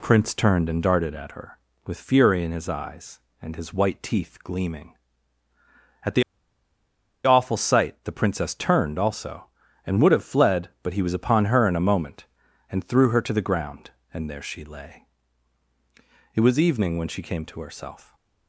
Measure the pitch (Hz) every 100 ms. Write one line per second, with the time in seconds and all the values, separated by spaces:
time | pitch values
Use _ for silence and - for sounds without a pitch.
0 | - 113 107 - 110 90 82 82 92 90
1 | 80 73 71 - - - _ _ - -
2 | - 135 117 92 82 82 80 73 73 76
3 | - - _ _ 80 82 80 92 98 -
4 | - 110 85 - - 90 90 78 76 _
5 | _ _ _ _ _ _ _ _ _ _
6 | - 123 123 _ _ _ _ _ _ _
7 | _ _ 131 127 123 110 - 120 82 _
8 | - - 107 - 85 - - 175 76 78
9 | 107 - 80 73 - _ _ _ - 98
10 | 160 135 - 135 123 90 85 _ 90 98
11 | 87 87 - 110 104 123 107 85 92 98
12 | 71 - - _ _ _ _ 95 - 127
13 | 127 117 - 107 95 87 73 71 - _
14 | _ 85 78 71 - - 76 73 71 -
15 | _ _ _ _ _ _ _ _ _ _
16 | _ _ _ - 117 123 175 120 92 85
17 | 82 - 85 85 78 82 76 - 69 -
18 | _ _ _ _